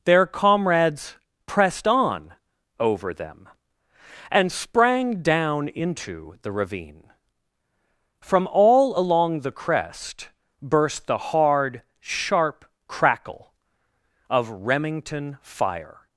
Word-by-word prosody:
Their 180 +2 +7
comrades 170 -6 +2 0.3
pressed 195 0 +1
on 95 - +1 0.5
over 110 -4 -2
them, - - -14 0.8
and 185 -3 +3
sprang 240 +2 +1
down 155 -2 0
into 100 - -8
the 105 - -8
ravine. 90 -6 -8 1.1
From 185 -1 +1
all 235 +2 +5
along 170 -3 +1
the 135 -1 -6
crest - - -5 0.3
burst 150 +2 0
the - - -1
hard, 140 -6 +1 0.2
sharp - - -1 0.2
crackle - - -1 0.8
of 125 -3 0
Remington 145 +5 -4
fire. - - -6
155 Hz, 95 wpm, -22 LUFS, 130-185 Hz, 1.1 s, Their